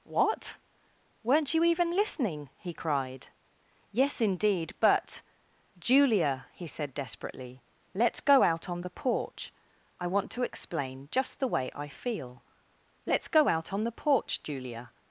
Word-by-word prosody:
"What?" - - 0 0.7
"Weren't 285 +5 +3
you 325 0 +4
even 340 0 +3
listening?" 235 - 0
he 180 -4 -7
cried. 135 -5 -3 0.6
"Yes, 265 +4 +2
indeed, 190 -5 +1
but" - - +3 0.6
"Julia," 205 - +3
he 175 - -8
said 145 -2 -4
desperately, 125 0 -7 0.3
"let's 230 +4 +2
go 280 -1 +6
out 165 +3 +1
on 175 -1 -4
the 180 - -6
porch. 250 +7 -3 0.5
I 180 - -2
want 195 +2 0
to 250 - -2
explain 135 - -3
just 260 0 0
the 265 - +1
way 130 - -1
I 145 0 -5
feel. 140 - -6 0.6
Let's - - +1
go 310 -3 +5
out 165 +2 0
on 200 +2 -1
the 230 - -1
porch, 275 +2 +1
Julia. 125 -4 -7
180 Hz, 145 wpm, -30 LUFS, -, 0.7 s, go